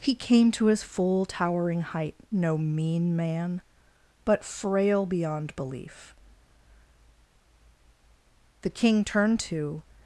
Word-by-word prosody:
He 270 -3 +1
came 235 0 +6
to 225 - +1
his 215 0 +4
full 190 0 0
towering 175 -1 -1
height 160 -1 -5 0.2
no 170 -6 +1
mean 160 +2 -1
man, 170 +2 -3 0.6
but 210 -3 +3
frail 195 0 +1
beyond 155 -5 -4
belief. 130 -2 -11 2.5
'The - - -3
King 220 -3 +3
turned 215 +2 +2
to 155 -3 -5
175 Hz, 105 wpm, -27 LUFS, 160-205 Hz, 2.5 s, came